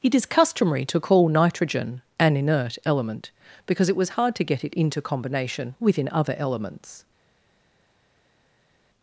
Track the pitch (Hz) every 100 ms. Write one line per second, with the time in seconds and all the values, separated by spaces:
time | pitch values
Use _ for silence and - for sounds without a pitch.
0 | 254 262 - - 320 - 180 135 131 170
1 | - 190 165 156 170 - 165 131 120 123
2 | _ - 160 139 143 151 120 - 160 143
3 | 113 110 - _ - - - 180 185 185
4 | 185 - 240 - 165 143 143 - 156 147
5 | - 135 123 135 127 - 123 - 226 156
6 | 139 170 151 - 139 117 104 - - -
7 | _ _ _ _ _ _ _ _ _ _
8 | _ _ _ _ _ _ _ _ _ _